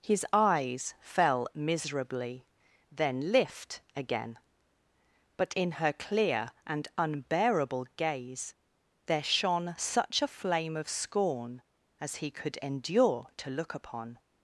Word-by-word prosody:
His 210 -3 +2
eyes 155 -12 +4
fell 130 -9 +3
miserably, 135 -5 -3 0.4
then 145 +2 -1
lift 260 +2 +2
again; 120 -4 -4 1.0
but 185 - 0
in 180 -2 +1
her 155 -3 +2
clear 210 +8 +1 0.2
and 150 -1 -4
unbearable 150 - +1
gaze 130 -7 -3 0.5
there 155 -2 +2
shone 175 +2 +2
such 240 - +2
a 290 - +3
flame 165 - -1
of 155 -1 -5
scorn 125 - -1 0.4
as 150 -1 -5
he 150 -2 -5
could 150 -1 -6
endure 140 - +2
to 140 - -8
look 160 +5 -5
upon. 115 -4 -10
150 Hz, 115 wpm, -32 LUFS, 130-175 Hz, 1.0 s, eyes